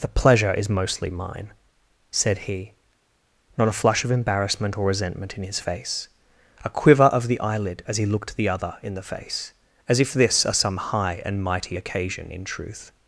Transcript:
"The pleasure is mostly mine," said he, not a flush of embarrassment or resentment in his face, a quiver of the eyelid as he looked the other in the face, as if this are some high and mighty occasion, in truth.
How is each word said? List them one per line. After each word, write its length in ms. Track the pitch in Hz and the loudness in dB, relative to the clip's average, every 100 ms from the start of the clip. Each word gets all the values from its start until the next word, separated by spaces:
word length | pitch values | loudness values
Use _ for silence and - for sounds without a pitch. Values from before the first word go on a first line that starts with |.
"The 60 | - | 0
pleasure 440 | - 135 117 101 | 4 6 6 4
is 160 | 95 104 | 0 0
mostly 440 | 98 92 - 90 | 0 0 -4 -6
mine," 420 | 87 92 85 104 - _ _ _ _ _ | -6 -8 -8 -12 -16 _ _ _ _ _
said 300 | - 110 98 | -2 0 -2
he, 340 | - 95 101 _ _ _ _ _ _ _ _ | -4 -8 -10 _ _ _ _ _ _ _ _
not 120 | - 110 | 0 0
a 40 | |
flush 320 | 104 113 107 | 4 2 2
of 60 | 120 | 0
embarrassment 680 | 123 113 101 98 - 104 | 0 2 0 0 -2 -4
or 120 | 104 98 | 0 0
resentment 500 | 95 92 - 95 - | 0 -2 -4 -10 -8
in 60 | |
his 160 | 95 - | -8 -6
face, 500 | - 87 - - - _ _ _ _ _ | -4 -6 -6 -8 -8 _ _ _ _ _
a 40 | - | -8
quiver 340 | - - 139 | 4 8 8
of 240 | 139 127 117 | 8 4 0
the 120 | 120 | -2
eyelid 440 | 107 107 98 90 | 0 -2 -4 -6
as 120 | - 107 | -6 -2
he 100 | 104 | 0
looked 280 | 104 - | -2 -4
the 140 | - 104 | -2 -2
other 280 | 92 87 - | -2 -6 -8
in 140 | - | -10
the 80 | 95 | -10
face, 500 | - - - - - _ _ _ - | -8 -12 -8 -8 -8 _ _ _ 0
as 120 | 123 | 2
if 120 | 135 | 2
this 320 | 131 117 - | 4 4 4
are 120 | - | 2
some 220 | 101 104 92 | 2 0 -2
high 440 | - 107 95 85 | -2 -2 -2 -2
and 200 | - 101 | -4 -2
mighty 340 | 92 90 - | -2 -2 -4
occasion, 560 | 90 - 98 92 - 82 | -8 -4 -4 -4 -6 -10
in 140 | 85 | -10
truth. 480 | 95 - 85 - - _ | -10 -10 -10 -14 -18 _